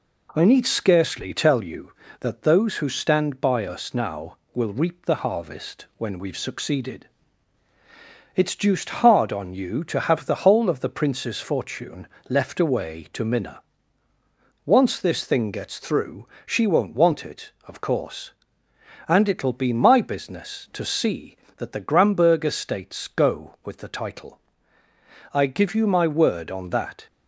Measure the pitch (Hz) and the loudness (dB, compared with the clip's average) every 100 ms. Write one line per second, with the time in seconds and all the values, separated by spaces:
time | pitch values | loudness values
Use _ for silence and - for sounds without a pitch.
0 | _ _ _ 151 180 262 - - - 170 | _ _ _ 2 6 6 2 0 4 4
1 | 151 - 95 87 156 127 90 80 - _ | 2 -4 -8 2 4 4 -2 -10 -12 _
2 | - - 123 110 151 175 226 - 143 - | -20 -6 -6 -2 4 4 2 -2 -4 -2
3 | - 151 151 131 139 120 92 90 - 120 | 0 2 0 -2 0 0 -4 -8 -6 -4
4 | 107 78 82 - _ 120 113 101 175 - | -4 -6 -12 -16 _ -4 -4 -2 -4 -2
5 | - 151 120 90 82 90 - - - _ | -2 -2 -2 -4 -8 -14 -14 -16 -20 _
6 | 110 92 95 - - - - 143 123 110 | -6 -6 -8 -6 -8 -6 -4 -4 -4 -12
7 | _ _ _ _ _ _ _ _ _ - | _ _ _ _ _ _ _ _ _ -20
8 | - - _ - 180 - 202 185 - - | -20 -20 _ -2 -2 0 0 0 -4 4
9 | 240 185 107 101 92 92 92 117 175 131 | 6 6 2 -4 -6 -6 -4 -4 -2 -4
10 | - 160 - 143 190 220 226 139 - - | 0 0 0 4 6 6 2 -2 -4 -2
11 | 147 131 123 104 - 139 - - - 92 | -2 -2 -6 -8 -4 -6 -4 -12 -12 -14
12 | - _ _ 135 127 - 165 120 85 80 | -18 _ _ -2 0 0 0 0 -2 -10
13 | 85 - 110 120 95 - _ _ _ _ | -12 -6 -2 -2 -4 -12 _ _ _ _
14 | _ _ _ _ _ _ - 220 269 - | _ _ _ _ _ _ 4 4 4 0
15 | 180 156 - 135 107 98 95 - - 147 | -2 -2 0 0 0 -6 -10 -12 -2 -2
16 | 101 85 - - - - 220 156 98 117 | -2 -10 -18 -20 -4 0 4 2 0 2
17 | 170 151 78 - - _ - - - 117 | 2 2 -8 -14 -18 _ -20 -10 -4 -4
18 | 71 - - _ _ _ _ _ _ - | -4 -14 -16 _ _ _ _ _ _ -20
19 | - 180 208 180 131 120 127 117 185 262 | 2 2 4 0 -2 0 -2 4 6 6
20 | - 98 - 92 - - - - 113 - | 2 -8 -8 -14 -12 -16 -14 -8 -6 -2
21 | 226 156 - _ _ _ 117 110 95 156 | -2 -4 -10 _ _ _ -8 -8 0 4
22 | 202 175 170 160 147 - - 104 92 - | 4 4 4 4 0 -4 -6 -6 -6 -12
23 | - - 143 78 78 _ - - 104 - | -8 2 2 2 -10 _ -14 -12 -12 -8
24 | 107 - 73 _ _ _ _ _ _ _ | -8 -10 -18 _ _ _ _ _ _ _
25 | _ - - 143 143 131 202 220 220 180 | _ -20 -4 0 0 2 0 2 2 2
26 | 165 151 151 87 82 95 90 113 - - | 2 4 4 2 -6 -8 -2 -4 -4 -12
27 | - _ | -20 _